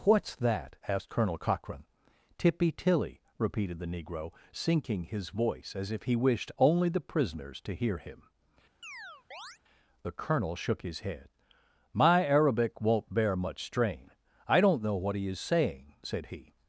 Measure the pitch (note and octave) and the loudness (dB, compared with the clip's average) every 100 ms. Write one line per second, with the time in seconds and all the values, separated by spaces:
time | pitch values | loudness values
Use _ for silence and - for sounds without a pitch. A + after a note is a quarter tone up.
0 | F#3 G#3+ - - A#2+ G2+ - - - G2 | 6 4 2 -2 0 0 -4 -10 -4 -4
1 | - - G#2 E2 - F#2+ - C#2+ - _ | -2 0 0 0 -2 -2 -4 -12 -14 _
2 | _ _ _ - E3+ E3 E3+ - F3+ E3+ | _ _ _ 0 0 2 0 2 0 2
3 | E2 C2+ _ _ A2 - F#2+ E2+ F2 F2 | 0 -8 _ _ -2 0 -4 -4 -6 -6
4 | D#2+ E2 D#2+ - - - - E3 - G2 | -6 -8 -8 -12 -18 -6 0 0 0 -4
5 | E2+ G#2 F#2 G2+ A#2 D#2 - G2 G2 G#2+ | -4 -6 -6 -2 -2 -2 -10 -8 -6 -4
6 | - A#2+ C3 A#2 - - C3+ F3 F3 E3+ | -2 2 2 0 -4 4 4 6 2 -2
7 | - D#3+ G#2+ D#2 C#2 C2+ - F2 A#2 F2 | -2 -2 0 -4 -10 -10 -8 -2 -2 -2
8 | - - _ _ _ _ _ _ C6+ B5+ | -8 -16 _ _ _ _ _ _ -18 -16
9 | G5 C#5+ _ - - - _ _ _ _ | -16 -20 _ -16 -16 -18 _ _ _ _
10 | F2+ - - D3+ E2+ F2 - G#2+ F#2 E2 | -12 -10 -4 -2 -2 -4 -4 -4 -4 -8
11 | G2+ D2+ C2+ _ _ _ _ _ _ G2 | -8 -8 -14 _ _ _ _ _ _ 2
12 | D3+ F3 D3 C#3+ D3+ A2+ A#2 - G#2+ A2+ | 4 4 4 4 4 4 0 0 2 2
13 | - G2+ A2 F#2 F2+ D2 - - A2+ C#2+ | 0 0 2 0 -2 -6 -6 0 0 -2
14 | - _ _ _ - C#3 G3 D3 G#2+ G2 | -14 _ _ _ 2 4 4 2 0 0
15 | G2 G2+ G2 F#2 - E3 B2 C#2 - _ | 0 -2 -4 -6 0 2 2 -2 -18 _
16 | - F#2+ - - - _ | -8 -8 -6 -14 -14 _